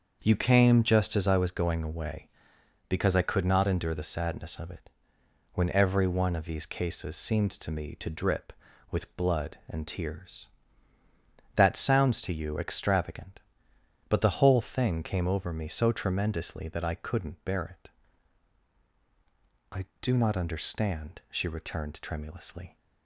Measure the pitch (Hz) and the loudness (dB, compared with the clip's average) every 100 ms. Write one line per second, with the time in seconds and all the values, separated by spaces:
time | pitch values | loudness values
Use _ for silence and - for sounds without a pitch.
0 | _ _ 110 107 - 123 123 120 113 110 | _ _ 2 2 6 6 8 6 6 4
1 | 104 107 92 95 90 - 85 82 78 80 | 4 0 2 2 2 0 0 0 -4 -6
2 | 78 71 - _ _ _ _ _ _ 92 | -8 -8 -16 _ _ _ _ _ _ 0
3 | 101 90 - 101 90 95 98 92 82 80 | 4 4 2 0 2 2 2 0 -2 -4
4 | 78 - 85 80 - - 85 87 - _ | -4 -4 -4 -4 -6 -6 -6 -12 -18 _
5 | _ _ _ _ _ - 87 98 98 98 | _ _ _ _ _ -2 2 4 4 4
6 | 92 90 92 85 80 80 - - 87 - | 2 2 0 -2 -4 -6 -8 -6 -4 -4
7 | 80 78 - 110 101 - - 78 76 - | -6 -4 0 2 0 -2 -6 -6 -6 -8
8 | - 80 95 82 - - - - _ 87 | -8 -2 -2 -2 -6 -20 -20 -20 _ -6
9 | - - 90 80 73 - - 78 78 - | -6 -2 0 0 -2 -10 -10 -8 -6 -6
10 | 78 85 92 - - _ _ _ _ _ | -6 -8 -14 -16 -16 _ _ _ _ _
11 | _ _ _ - _ - 98 - - 135 | _ _ _ -20 _ 4 4 4 4 4
12 | 135 117 - 80 76 76 87 - - 95 | 4 2 -2 -4 -4 -4 -4 -2 2 0
13 | - - 92 - _ _ _ _ _ _ | 0 -10 -16 -20 _ _ _ _ _ _
14 | _ 107 104 - 139 127 - - 120 82 | _ 2 2 6 6 6 0 -2 0 0
15 | - 95 87 95 87 80 78 - 117 113 | -2 -2 0 0 -2 -6 -4 0 0 0
16 | 101 92 104 95 - 87 80 85 82 85 | -2 0 0 -2 -4 -6 -6 -4 -4 -4
17 | - 113 87 - - 95 85 - - _ | -4 -4 -4 -8 -4 -4 -4 -12 -20 _
18 | _ _ _ _ _ _ _ _ _ _ | _ _ _ _ _ _ _ _ _ _
19 | _ _ _ _ _ _ _ 98 95 _ | _ _ _ _ _ _ _ -8 -8 _
20 | - 127 113 98 85 80 - - 104 80 | 0 2 2 0 -2 -4 -4 -2 -2 -2
21 | 78 - _ - 85 80 - 80 76 - | -8 -14 _ -6 -6 -6 -6 -6 -6 -8
22 | - 78 76 85 - 87 87 _ _ _ | -8 -8 -8 -10 -10 -10 -14 _ _ _